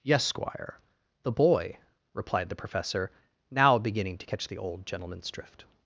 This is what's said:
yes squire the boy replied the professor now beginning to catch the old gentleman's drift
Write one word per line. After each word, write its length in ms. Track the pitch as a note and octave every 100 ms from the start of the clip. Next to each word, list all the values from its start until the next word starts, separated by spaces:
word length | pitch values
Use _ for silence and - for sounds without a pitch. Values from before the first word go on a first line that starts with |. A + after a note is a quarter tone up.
yes 200 | C3+ D3
squire 560 | - - - - - - _ _ _ _
the 100 | -
boy 460 | A#2+ D#3+ A#2 F2+ - _ _ _
replied 340 | - - F#2 F2
the 60 |
professor 560 | G#2 - F2+ - G2 F#2+ _ _ _ _
now 260 | C3 C#3 A#2+
beginning 400 | A2+ G#2+ F#2+ F#2
to 80 |
catch 220 | - G#2+ -
the 100 | F#2+
old 260 | F#2+ F2 G2
gentleman's 420 | F2 F2 F2+ -
drift 360 | - - - - _